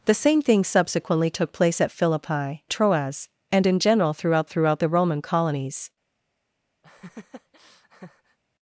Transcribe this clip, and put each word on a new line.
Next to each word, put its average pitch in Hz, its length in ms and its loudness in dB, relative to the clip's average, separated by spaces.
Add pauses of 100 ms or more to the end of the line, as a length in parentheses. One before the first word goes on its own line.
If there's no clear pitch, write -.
The 220 100 4
same 302 260 2
thing 214 220 4
subsequently 170 640 0
took 160 220 -4
place 170 280 0
at 160 120 0
Philippi, 151 800 -4
Troas, 156 580 -2 (240)
and 190 140 4
in 185 120 2
general 165 360 2
throughout 160 320 0
throughout 156 340 0
the 165 100 -2
Roman 170 320 0
colonies. 147 720 -4 (2750)